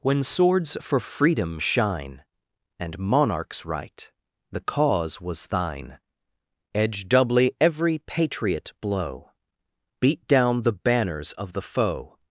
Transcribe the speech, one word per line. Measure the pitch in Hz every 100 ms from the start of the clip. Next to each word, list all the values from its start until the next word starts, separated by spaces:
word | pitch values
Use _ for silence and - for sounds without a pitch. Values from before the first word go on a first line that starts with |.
when | 135 139
swords | 135 - 180 185 160 -
for | - 131
freedom | - - 151 143 82 80
shine, | - - 107 85 69 67 _ _ _ _ _ _
And | 85 80
monarch's | 95 131 135 82 82 -
right, | 82 76 85 - - _ _ _ _
the | 92
cause | - 139 147 92 82 -
was | 87 85 -
thine! | 95 87 71 65 69 _ _ _ _ _ _ _
Edge | 104 110 104 95
doubly | 127 123 123 127 -
every | 165 151 165 160
patriot | - - 160 - 107 78 - _
blow! | 104 98 78 65 - _ _ _ _ _ _ _
Beat | 131 165 -
down | 135 123 123
the | 117
banners | 98 123 123 98 76 76
of | - 98
the | 92
foe | - - 107 73 64 _ _